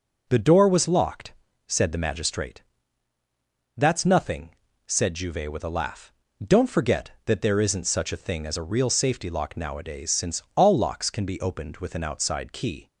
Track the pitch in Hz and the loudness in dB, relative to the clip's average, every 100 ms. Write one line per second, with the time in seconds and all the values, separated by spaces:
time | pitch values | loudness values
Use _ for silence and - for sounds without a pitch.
0 | _ _ _ 123 104 175 202 180 - 175 | _ _ _ 2 6 8 8 4 2 2
1 | 80 - - - _ _ _ - 95 82 | 0 -4 -18 -20 _ _ _ 0 0 0
2 | 80 76 76 - 69 - _ _ _ _ | -4 -4 -4 -4 -8 -12 _ _ _ _
3 | _ _ _ _ _ _ _ - 143 175 | _ _ _ _ _ _ _ 0 2 2
4 | 175 180 - 76 80 _ _ _ - - | 4 2 2 -8 -10 _ _ _ -6 -2
5 | 104 85 90 80 73 76 82 85 71 - | -2 -2 -6 -4 -6 -6 -6 -4 -6 -8
6 | - _ _ _ 104 202 254 - 120 82 | -20 _ _ _ 4 4 6 0 2 0
7 | - - - - 110 101 104 95 80 - | -2 -10 -2 0 2 2 2 0 -2 -4
8 | - - - 82 78 80 82 113 127 - | -4 -6 -6 -6 -6 -8 -4 -2 0 0
9 | 135 120 90 82 73 - 76 73 78 71 | 0 -2 -4 -4 -4 -6 -8 -8 -10 -10
10 | 76 - 87 - _ - 196 170 82 - | -4 -4 -2 -8 _ 4 4 6 0 -2
11 | - - 95 92 92 87 76 78 90 85 | -6 -4 -4 -4 -4 -6 -10 -10 -8 -6
12 | 78 73 - 73 67 - 123 69 _ _ | -6 -4 -4 -4 -6 -6 -6 -6 _ _